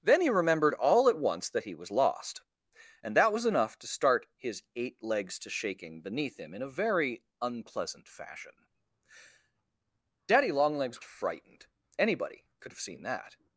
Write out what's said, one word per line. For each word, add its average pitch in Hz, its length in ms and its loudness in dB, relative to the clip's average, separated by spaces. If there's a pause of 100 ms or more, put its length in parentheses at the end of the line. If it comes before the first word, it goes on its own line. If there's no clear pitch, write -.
Then 269 180 6
he 330 80 4
remembered 165 440 4
all 220 360 6
at 214 100 0
once 90 300 -2
that - 160 -2
he 92 100 -8
was 85 160 -12
lost. 110 500 0 (600)
And 107 120 -6
that 202 180 6
was 233 120 -4
enough 139 340 2
to - 80 -16
start 127 480 2
his 110 280 -8 (120)
eight 120 280 -8
legs 104 360 -4
to - 100 -14
shaking 87 520 -8
beneath 113 380 -8
him 78 140 -12
in 104 80 -10
a 135 80 -10
very 165 540 -2 (180)
unpleasant 117 680 -6
fashion. 78 460 -16 (1700)
Daddy 247 240 4
Longlegs 143 520 0
frightened. - 680 -8 (300)
Anybody 175 480 -2 (140)
could 123 120 -20
have - 80 -18
seen - 220 -12
that. 110 360 -8 (200)